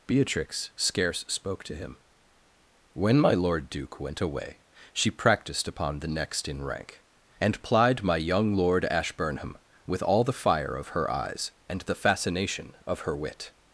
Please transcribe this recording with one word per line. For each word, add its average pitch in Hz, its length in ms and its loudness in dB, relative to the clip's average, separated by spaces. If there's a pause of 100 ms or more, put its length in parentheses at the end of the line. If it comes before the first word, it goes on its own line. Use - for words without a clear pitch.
Beatrix - 680 0
scarce - 520 0
spoke - 360 -6
to - 100 -10
him. - 240 -10 (920)
When 110 280 6
my 160 140 6
Lord 87 360 2
Duke - 300 -8
went 71 200 -6
away, 73 380 -4 (340)
she - 180 0
practised - 580 0
upon 76 320 -4
the 82 80 -6
next 78 400 -4
in 69 140 -6
rank, - 420 -10 (360)
and 107 220 2
plied 123 400 4
my 85 140 2
young 92 380 2
Lord 90 320 4
Ashburnham 78 720 -2 (300)
with - 160 -2
all 104 220 4
the 131 80 0
fire 73 440 0
of 71 120 -8
her - 220 -2
eyes - 420 -6 (160)
and 90 140 -6
the 87 120 -4
fascination 95 800 0 (120)
of 90 140 -4
her 78 160 -2
wit. - 360 -8 (220)